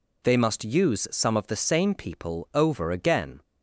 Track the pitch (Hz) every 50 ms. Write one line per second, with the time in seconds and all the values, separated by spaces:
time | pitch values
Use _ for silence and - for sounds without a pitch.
0 | _ _ _ _ - 123 123 123 120 113 - - - 107 120 175 196 156 107 92
1 | - - - - - 117 110 107 98 - 110 - - - 165 160 190 202 196 -
2 | - 95 78 _ - 85 82 85 - _ - 143 156 160 143 - 85 82 90 92
3 | - 170 165 120 80 67 64 - _ _ _ _